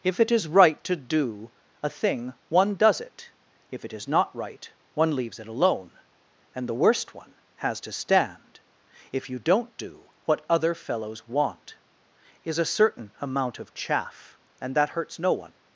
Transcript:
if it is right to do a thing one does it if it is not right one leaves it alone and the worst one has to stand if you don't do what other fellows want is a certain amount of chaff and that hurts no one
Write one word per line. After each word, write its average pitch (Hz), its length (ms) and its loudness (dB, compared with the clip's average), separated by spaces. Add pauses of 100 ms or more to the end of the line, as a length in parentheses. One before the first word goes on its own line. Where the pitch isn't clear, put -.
if 180 160 -2
it 226 120 4
is 208 160 2
right 160 360 6
to 180 120 -2
do 123 560 -4 (320)
a 147 60 -2
thing 127 440 -2 (160)
one 190 260 4
does 208 240 4
it - 340 -16 (360)
if 123 160 -10
it 113 80 -10
is 107 140 -10
not 160 280 0
right 113 380 -10 (220)
one 160 200 2
leaves 123 220 -6
it 92 100 -12
alone 117 440 0 (640)
and 127 120 -4
the 117 60 -4
worst 170 400 2
one - 220 -18 (220)
has 120 240 -4
to 110 100 -12
stand - 680 -2 (500)
if - 180 -6
you 127 80 -6
don't 180 400 0
do 87 320 -12 (160)
what 156 240 2
other 170 240 2
fellows 110 540 -6
want 120 500 -4 (680)
is 156 140 -4
a 165 80 2
certain 202 460 0 (100)
amount 135 380 -4
of 107 160 -14
chaff - 640 -6 (200)
and 131 160 -6
that 147 140 2
hurts - 300 -8
no 180 140 0
one 87 200 -8 (220)